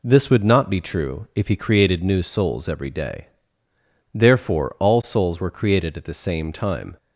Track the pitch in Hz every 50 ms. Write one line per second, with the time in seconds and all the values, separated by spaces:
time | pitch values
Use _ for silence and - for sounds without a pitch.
0 | - 120 127 139 - - 131 113 101 107 117 139 - 95 98 90 - - - 90
1 | 73 67 67 82 104 _ _ 107 107 - 104 - - - 110 104 101 90 92 82
2 | 87 95 98 92 87 - - 107 98 80 58 60 - - 78 69 69 67 65 -
3 | 73 60 50 50 - _ _ _ _ _ _ _ _ _ _ _ _ _ _ _
4 | _ _ - 110 113 120 127 120 - - 90 78 69 - - _ - 101 113 120
5 | 117 - - 113 95 87 85 82 92 87 - - - 104 98 95 82 80 76 85
6 | - - 80 - - 95 85 80 80 80 80 - 113 101 85 60 50 50 - _
7 | _ _ _